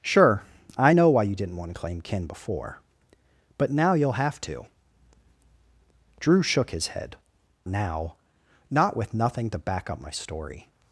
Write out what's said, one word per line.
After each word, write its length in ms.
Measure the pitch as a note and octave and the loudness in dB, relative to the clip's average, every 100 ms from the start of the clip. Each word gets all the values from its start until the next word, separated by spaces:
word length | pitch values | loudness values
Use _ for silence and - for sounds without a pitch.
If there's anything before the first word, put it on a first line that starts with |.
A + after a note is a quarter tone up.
Sure, 420 | - G3 D#3 G#2 - - - - | 2 6 6 4 -4 -20 -14 2
I 160 | C3+ | 6
know 180 | E3+ E3+ | 8 6
why 140 | B2+ | 4
you 100 | G#2 | 2
didn't 220 | G2 F#2+ F2 | -2 -6 -6
want 180 | E2+ | -10
to 60 | F2 | -8
claim 200 | E2+ E2+ | -8 -8
kin 260 | - G2+ E2 | -6 -6 -6
before, 540 | - - E2+ A1+ - _ _ _ _ _ _ _ - | -10 -8 -6 -8 -14 _ _ _ _ _ _ _ -4
but 120 | C3+ | 0
now 220 | C#3+ F3 | 2 2
you'll 180 | E3+ C#3+ | 4 2
have 280 | B2 C#3+ - | 0 -2 -4
to." 240 | - B1+ - _ _ _ _ _ _ _ _ _ _ _ _ _ _ _ | -10 -10 -14 _ _ _ _ _ _ _ _ _ _ _ _ _ _ _
Drew 200 | D3+ F#3 | 4 4
shook 300 | - - B2 | 4 0 0
his 180 | E2 - | -4 -6
head. 280 | - - - _ _ _ _ - | -8 -12 -16 _ _ _ _ -6
"Now, 480 | G2 G2 D#2+ D#2+ - _ _ _ _ _ | -4 -2 -4 -6 -10 _ _ _ _ _
not 280 | C3+ G3 - | 0 0 0
with 180 | A#2 | -4
nothing 360 | A2 A#2 - A2+ | -2 -2 -2 -6
to 80 | F2 | -6
back 300 | G2+ F#2 - | -4 -6 -6
up 120 | D#2+ | -12
my 100 | C#2+ | -10
story. 580 | - - D#2+ D2 C2+ - _ _ | -12 -10 -10 -10 -14 -20 _ _